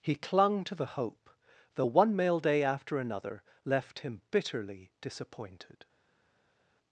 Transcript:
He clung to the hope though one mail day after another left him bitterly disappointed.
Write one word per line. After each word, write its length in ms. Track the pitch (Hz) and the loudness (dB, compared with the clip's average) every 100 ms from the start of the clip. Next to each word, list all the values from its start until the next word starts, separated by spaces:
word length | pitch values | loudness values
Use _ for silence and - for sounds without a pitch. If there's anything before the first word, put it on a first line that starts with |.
He 120 | - | -2
clung 480 | 143 - 190 202 208 | -4 0 4 4 2
to 100 | 175 | -6
the 240 | 170 131 - | -6 -6 -4
hope 320 | 113 - _ _ _ _ _ | -6 -6 _ _ _ _ _
though 100 | - | -2
one 320 | 127 135 220 | 4 6 6
mail 240 | 196 180 170 | 4 2 2
day 240 | 151 147 | 2 2
after 360 | 139 135 - 147 | 2 0 -2 -4
another 440 | 123 101 104 104 _ _ | -2 -6 -6 -10 _ _
left 340 | 131 135 - - | 0 0 -2 -12
him 220 | 139 104 _ | -10 -12 _
bitterly 640 | 208 - 123 98 98 92 _ | -2 -2 -8 -8 -14 -18 _
disappointed. 800 | 135 - 143 - 104 92 - - - _ _ _ _ _ _ _ _ _ _ | -12 -10 -14 -12 -14 -16 -20 -20 -20 _ _ _ _ _ _ _ _ _ _